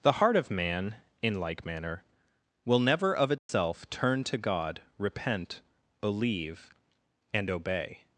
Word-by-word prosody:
The 145 +8 +6
heart 215 0 +8
of 180 - +2
man, 90 +2 -1 0.3
in 105 -5 +1
like 80 -1 -5
manner, 85 +1 -6 0.6
will 120 0 +6
never 155 +10 +5
of 140 -4 +3
itself 85 -12 -1
turn 130 +1 +1
to - - 0
God, - - -2 0.2
repent, 100 -1 -3 0.4
believe, 100 -6 -2 0.6
and 100 -3 +1
obey. 95 +1 -3
100 Hz, 130 wpm, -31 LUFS, 85-130 Hz, 0.6 s, heart